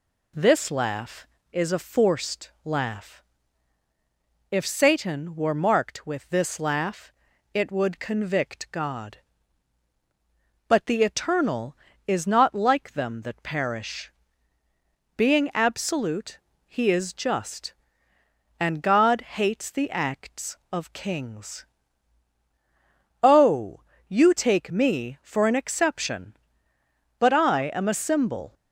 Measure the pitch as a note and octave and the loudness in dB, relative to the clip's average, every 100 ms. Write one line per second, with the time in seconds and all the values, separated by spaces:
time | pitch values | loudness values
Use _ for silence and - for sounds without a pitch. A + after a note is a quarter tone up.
0 | _ _ _ D3+ G3 D#4 - C#3 A#2 G#2 | _ _ _ 0 4 4 2 -2 -2 -2
1 | A#2+ - - _ _ F3 E3+ F3+ - - | -8 -16 -20 _ _ -4 -2 -4 -2 2
2 | G#3+ D3+ - - - _ D#3 D3+ B2 G#2 | 2 2 -4 -10 -16 _ -4 -2 -2 -6
3 | - - _ _ _ _ _ _ _ _ | -16 -20 _ _ _ _ _ _ _ _
4 | _ _ _ _ _ G3 - - C#4 D#4 | _ _ _ _ _ -4 -4 2 2 2
5 | F#3+ C#3+ E3+ D#3+ D#3 D3+ F#3+ G3+ - - | -2 -6 -8 -4 -2 0 2 2 0 -10
6 | - C#3+ _ F3+ F3 - D#3 D3 E3+ - | -10 -10 _ -2 -2 -4 -2 -2 -4 -8
7 | - _ _ _ _ G#3 G3+ F#3+ G3 F3+ | -20 _ _ _ _ -4 -2 0 -2 -2
8 | - G#3+ G3+ F#3+ C#3+ - - E3+ D3+ B2+ | -6 -4 0 -2 -2 -8 -12 -6 -6 -6
9 | G#2+ - _ _ _ _ _ _ _ _ | -12 -18 _ _ _ _ _ _ _ _
10 | _ _ _ _ _ _ _ A3 - A3+ | _ _ _ _ _ _ _ 2 4 0
11 | G#3+ - - F4+ C4 A#2+ A#2+ - _ _ | 0 0 0 0 2 -2 -6 -14 _ _
12 | - F#3+ F#3 A3+ C4 G#3 A3 C#4 - - | -4 -2 2 4 4 2 0 0 -2 -6
13 | A#2+ A#2 A2+ - - D3+ B2+ A2+ A2 - | -6 -6 -10 -12 -8 -4 -4 -6 -8 -12
14 | - _ _ _ _ _ _ _ _ _ | -14 _ _ _ _ _ _ _ _ _
15 | _ - A#3+ D4 C#4+ - A3+ - - D#4+ | _ 0 2 2 0 0 0 -2 -4 -2
16 | G3 E3 - - _ _ _ - A#3 F3+ | -2 -4 -8 -20 _ _ _ -2 2 2
17 | F#3 - C4 D#3 - - - _ _ _ | -2 -6 -4 -4 -6 -14 -16 _ _ _
18 | _ _ _ _ _ _ E3+ D#3+ G3 G3+ | _ _ _ _ _ _ -4 -2 2 4
19 | A3+ A#3+ - - G3+ A3 - - C#4 - | 4 2 -4 -2 -2 -2 -8 -4 -4 -2
20 | C#3+ C#3 - - - - _ F3+ D#3+ - | -4 -4 -14 -14 -12 -14 _ -8 -8 -10
21 | G3+ E3 B2 G#2 G2+ - - _ _ _ | -8 -6 -8 -14 -16 -18 -20 _ _ _
22 | _ _ _ _ _ _ _ _ _ _ | _ _ _ _ _ _ _ _ _ _
23 | _ _ B3+ D4 C4+ C3+ G2+ - _ _ | _ _ 6 8 8 4 -4 -14 _ _
24 | _ G3 E4+ - B3 G3 - F3+ C4+ D3+ | _ 4 4 4 2 0 0 0 0 0
25 | A#2+ C#3 - G#3+ G#3+ B3 - - E4 - | -6 -12 -6 0 2 0 -4 -2 -2 -2
26 | - G#2 F#2 _ _ _ _ _ _ _ | -6 -6 -10 _ _ _ _ _ _ _
27 | _ _ - C#4 D#4+ D3 C#3 - G3 G#3 | _ _ 2 4 4 2 -2 -2 -2 -2
28 | - D#4 A3+ A2+ D2 _ _ | 0 0 0 -4 -12 _ _